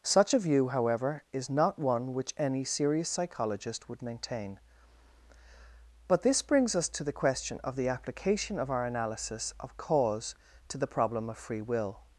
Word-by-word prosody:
Such 200 +4 +6
a 270 - +7
view, 140 - +3
however, 130 +3 0
is 135 0 -5
not 155 +7 +3
one 130 -3 0
which 130 0 -3
any 135 -3 0
serious 150 +4 +1
psychologist 115 - -3
would 120 - -11
maintain. 115 -4 -7 1.5
But 180 -1 +5
this 255 +1 +5
brings 270 -8 +4
us 170 -3 +2
to - - -5
the 145 - -2
question 135 -2 0
of 130 0 -5
the 130 -1 0
application 190 - -1
of 135 - -2
our 125 -2 0
analysis 115 -2 -3
of - - -12
cause 110 +1 +1 0.3
to - - -6
the - - -1
problem 115 0 0
of 110 -1 -8
free 110 -3 -7
will. 110 -3 -3
130 Hz, 165 wpm, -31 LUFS, 115-155 Hz, 1.5 s, a